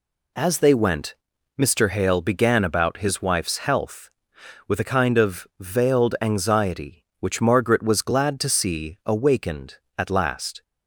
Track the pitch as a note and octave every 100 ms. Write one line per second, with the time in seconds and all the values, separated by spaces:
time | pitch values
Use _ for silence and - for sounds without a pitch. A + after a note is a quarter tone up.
0 | _ _ _ - E3 E3 D3 C3 G#2+ D#2
1 | - - _ _ _ - C#3 - G#2+ G2+
2 | F#2+ F2+ F2+ F#2 A#2 A#2 F#2 F2 E2 -
3 | G2+ - F#2+ F2 - - - B2+ - -
4 | - _ _ _ - - - G2+ A2 C3
5 | B2 A#2 G#2+ F2 - _ F#2 A2+ B2+ B2+
6 | A#2+ - A2+ G#2 F#2+ G#2+ G2 E2+ C#2+ -
7 | _ _ F#2 - A#2 B2 A2+ A2+ A2 G#2+
8 | - B2+ D3 C#3 C#3 - G2 D#2+ D#2 -
9 | - A2 C#3 B2+ F#2 D2 C2+ - _ -
10 | F#2+ F#2+ D#2+ B1+ - - _ _